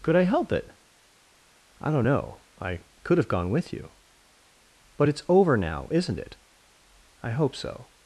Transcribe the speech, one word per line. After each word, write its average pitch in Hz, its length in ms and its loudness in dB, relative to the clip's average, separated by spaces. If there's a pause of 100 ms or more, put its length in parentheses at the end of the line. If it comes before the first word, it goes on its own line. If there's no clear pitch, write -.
"Could 160 140 2
I 180 80 6
help 240 280 2
it?" - 200 -4 (1080)
"I - 120 -4
don't 139 140 2
know. - 360 0 (220)
I 90 200 -6 (220)
could 175 140 2
have 165 120 0
gone 90 220 -2
with 156 220 -2
you. - 180 -12 (1040)
But 147 120 4
it's 147 220 -2
over 175 280 6
now, 80 340 -2
isn't 160 280 -2
it?" - 180 -14 (840)
"I 117 80 -6
hope 131 240 -2
so." - 340 -12 (160)